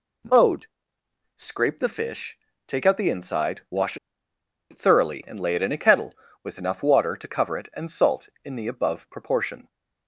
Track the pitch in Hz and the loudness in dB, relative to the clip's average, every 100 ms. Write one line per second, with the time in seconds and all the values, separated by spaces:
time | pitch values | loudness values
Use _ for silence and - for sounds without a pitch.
0 | _ _ - 247 143 - - _ _ _ | _ _ 4 6 6 2 -8 _ _ _
1 | _ _ _ - - - 123 - 247 - | _ _ _ -8 -6 -2 -2 0 -6 -4
2 | 71 - - - _ _ - 135 185 190 | -6 -6 -12 -16 _ _ -8 0 0 2
3 | 190 92 90 82 78 98 _ 92 95 - | -2 -2 -4 -2 -2 -4 _ -2 -2 -4
4 | _ _ _ _ _ _ _ - 202 139 | _ _ _ _ _ _ _ -2 4 4
5 | 82 71 - 104 87 87 98 151 220 180 | 4 -4 -10 -4 -2 0 0 0 2 2
6 | 80 _ _ _ 98 - 90 95 143 131 | 0 _ _ _ -12 -6 -6 -2 4 4
7 | 85 101 - - 107 82 104 - 165 - | 4 -6 -8 -4 -2 -4 -8 -10 -8 0
8 | 135 69 - _ 139 127 110 127 85 82 | 0 0 -10 _ -12 -6 -6 -2 -2 -2
9 | _ - - 127 - - - _ _ _ | _ -18 -4 -2 -2 -10 -18 _ _ _